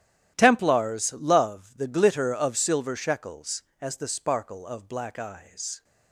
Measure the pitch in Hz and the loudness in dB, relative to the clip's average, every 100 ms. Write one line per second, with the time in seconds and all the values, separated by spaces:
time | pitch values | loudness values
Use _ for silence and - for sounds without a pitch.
0 | _ _ _ - 240 233 170 127 110 110 | _ _ _ 6 6 6 4 2 2 -4
1 | - 127 151 170 113 101 95 - 135 135 | -6 -6 4 4 4 -6 -20 -10 -6 2
2 | 202 147 127 123 143 117 - 151 131 127 | 2 4 -2 0 -2 -2 0 -2 -2 -6
3 | - 147 98 73 76 - _ _ 139 - | -4 -4 -6 -14 -12 -12 _ _ -12 -8
4 | 139 - - 127 107 95 90 117 101 123 | -8 -6 -2 -2 -4 -14 -12 -14 -10 -10
5 | 117 110 110 90 - - - - _ _ | -8 -10 -12 -14 -20 -14 -12 -12 _ _
6 | _ | _